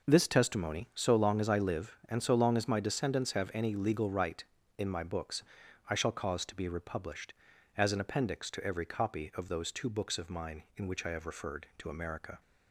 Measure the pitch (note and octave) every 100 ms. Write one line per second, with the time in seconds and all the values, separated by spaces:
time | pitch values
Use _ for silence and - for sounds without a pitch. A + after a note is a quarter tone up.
0 | - D#3+ - C3+ A#2+ G#2+ E2 D#2+ A#2+ -
1 | - A2+ G#2 G#2 G#2+ G#2 G2 D#2+ G#2 -
2 | - A2+ - A#2+ A#2+ A#2 - G#2+ G2+ -
3 | C#3+ C3 B2+ G2+ F#2+ A2+ A2+ G#2 G2+ A2
4 | G#2+ G2 E2+ F2 - _ _ - G2 F2
5 | E2+ F2+ - - - - - - - G#2
6 | - - G2 F2+ - - F2 F2 - -
7 | F#2 - - - - - _ - G2+ G2+
8 | G2+ D3 A#2 - - - G2 F2 E2 -
9 | A2+ D#2+ D2+ - F2+ E2 E2+ - B2+ G#2+
10 | G2 - E2+ E2+ D#2+ D#2 - - F#2+ F2+
11 | F2 E2 D#2+ - E2 D2 - - - D2+
12 | E2 D#2+ - - _ _ _